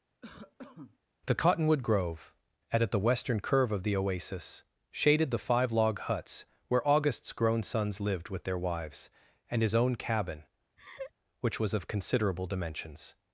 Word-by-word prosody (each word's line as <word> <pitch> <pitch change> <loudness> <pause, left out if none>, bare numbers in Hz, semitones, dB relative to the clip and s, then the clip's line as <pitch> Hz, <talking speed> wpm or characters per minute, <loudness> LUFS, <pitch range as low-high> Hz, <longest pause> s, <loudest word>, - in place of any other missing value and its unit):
The - - +2
cottonwood 155 -3 +3
grove, 90 -8 -1 0.4
at 115 - +2
at 115 - +1
the 100 - +2
western 120 +1 +2
curve 130 +1 +2
of 100 -3 -2
the 100 0 0
oasis, 95 -2 -1 0.3
shaded 150 0 +4
the 115 - 0
five 125 0 +1
log 110 -2 +2
huts - - -1 0.2
where 125 +3 +1
August's 145 -2 +3
grown 115 0 +1
sons 105 -2 +1
lived 100 -2 -3
with 95 -3 -7
their 95 -1 -2
wives, 85 -5 -3 0.4
and 115 -1 0
his 110 -1 +3
own 120 +2 +3
cabin, 95 -11 -3 1.0
which - - -1
was 110 -3 +1
of 105 -5 -3
considerable 100 -3 +2
dimensions. 80 -5 -5
105 Hz, 150 wpm, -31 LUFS, 95-120 Hz, 1.0 s, shaded